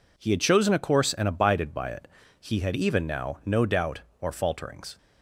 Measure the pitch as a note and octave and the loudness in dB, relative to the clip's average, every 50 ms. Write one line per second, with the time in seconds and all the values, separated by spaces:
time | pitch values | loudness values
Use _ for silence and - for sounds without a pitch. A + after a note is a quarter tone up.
0 | _ _ _ _ - A2 G#2 F2+ - - F3 G3+ G#3+ G#3 G3 D#3 - - D3 C#3 | _ _ _ _ 0 0 0 2 4 4 4 6 6 4 2 0 2 2 2 2
1 | C3 - - - G#2+ G2+ E2 F2 G#2 G#2 G2+ F2+ E2 D2 B1+ C2 B1+ B1+ A1+ - | 2 2 -2 0 -2 -2 2 2 4 4 4 2 -2 -4 -6 -8 -6 -6 -8 -10
2 | - - _ - - - _ _ - - A#2 G2 F2+ F#2+ F#2 C#3 F#3 G3+ D3 F#2+ | -14 -20 _ -20 -20 -20 _ _ -6 -4 -2 -2 0 -2 -2 0 -2 0 0 0
3 | E2 D#2 D2+ C2+ B1+ C2+ C#2+ - - G2 G2+ A2+ A#2+ G#2+ G2+ F#2 E2+ D#2+ C#2 - | 0 -2 -4 -4 -6 -6 -8 -8 -4 0 2 2 2 2 2 0 0 -2 -6 -10
4 | - _ _ _ - E2 D#2 - G2 E2+ D#2 - - - - - - - - _ | -16 _ _ _ -8 -8 -4 -2 -2 -4 -2 -4 -10 -12 -14 -14 -16 -18 -18 _
5 | _ _ _ _ | _ _ _ _